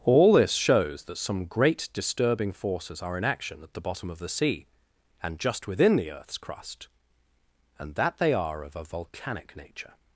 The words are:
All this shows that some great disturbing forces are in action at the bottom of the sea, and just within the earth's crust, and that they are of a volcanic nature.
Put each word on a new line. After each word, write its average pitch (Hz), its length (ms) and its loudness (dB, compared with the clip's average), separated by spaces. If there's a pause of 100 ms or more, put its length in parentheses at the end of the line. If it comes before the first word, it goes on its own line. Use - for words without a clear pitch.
All 165 300 8
this 117 200 6
shows 85 500 2
that - 160 -10
some 95 260 -4
great 139 480 0
disturbing 110 600 0
forces 90 500 -6
are 90 160 -6
in 95 40 -4
action 117 380 -6
at 80 120 -20
the - 80 -8
bottom 90 280 -6
of 82 80 -10
the 87 120 -10
sea, 127 360 -2 (560)
and 82 180 -8
just - 280 -4
within 160 280 4
the 85 160 -2
earth's 71 280 -14
crust, - 480 -14 (880)
and 73 180 -12
that 135 220 -2
they 160 160 2
are 78 300 -2
of 73 120 -14
a 85 80 -8
volcanic - 720 -10
nature. - 380 -18 (220)